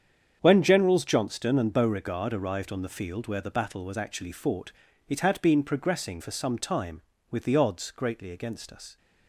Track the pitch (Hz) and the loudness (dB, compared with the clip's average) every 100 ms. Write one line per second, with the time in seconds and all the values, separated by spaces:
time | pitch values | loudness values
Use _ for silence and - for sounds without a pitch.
0 | _ _ _ _ 160 196 170 190 185 180 | _ _ _ _ 6 8 8 6 6 4
1 | - 131 101 - 120 135 113 123 117 101 | 4 0 0 -4 0 2 2 2 2 0
2 | 98 90 110 110 95 98 95 95 92 - | -4 -4 -4 -4 -4 -4 -6 -8 -8 -8
3 | 92 95 117 101 98 117 107 101 92 98 | -6 -6 -6 -6 -4 -4 -4 -8 -8 -6
4 | 104 - 90 - 151 92 - _ _ _ | -8 -8 -12 -4 -4 -4 -8 _ _ _
5 | _ 143 185 196 170 147 143 143 180 175 | _ 0 0 2 4 4 2 -4 -2 -4
6 | - 87 - - 135 120 - 170 87 80 | -6 -10 -10 -6 -4 -4 -4 -4 -6 -12
7 | _ _ _ 117 - 139 123 87 - - | _ _ _ -6 0 2 2 0 -12 -6
8 | 123 113 95 87 117 - - - - - | -6 -6 -12 -10 -10 -10 -14 -18 -20 -20
9 | _ _ | _ _